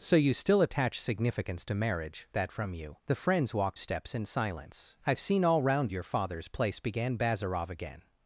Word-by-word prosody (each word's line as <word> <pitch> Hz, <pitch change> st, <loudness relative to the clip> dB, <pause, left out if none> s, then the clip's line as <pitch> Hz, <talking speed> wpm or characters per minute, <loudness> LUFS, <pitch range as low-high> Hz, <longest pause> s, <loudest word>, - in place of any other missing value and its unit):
So 180 Hz, -, +6 dB
you 145 Hz, -5 st, +6 dB
still 195 Hz, +8 st, +5 dB
attach 135 Hz, -6 st, +1 dB
significance 115 Hz, -6 st, -1 dB
to 105 Hz, -, -3 dB
marriage; 85 Hz, -8 st, -3 dB
that -, -, -1 dB
from 100 Hz, -5 st, -5 dB
you." 75 Hz, -3 st, -11 dB
The 140 Hz, -, 0 dB
friends 170 Hz, -10 st, +2 dB
walked 100 Hz, -2 st, 0 dB
steps -, -, -4 dB
in 110 Hz, -4 st, -4 dB
silence. 95 Hz, -8 st, -4 dB
"I've -, -, +3 dB
seen 200 Hz, -2 st, +3 dB
all 165 Hz, -3 st, +5 dB
round 135 Hz, -3 st, +2 dB
your 95 Hz, -1 st, -4 dB
father's 90 Hz, -4 st, -3 dB
place," -, -, -1 dB
began 120 Hz, +1 st, -2 dB
Bazarov 95 Hz, -6 st, -1 dB
again. 85 Hz, -, -10 dB
115 Hz, 190 wpm, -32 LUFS, 95-135 Hz, -, So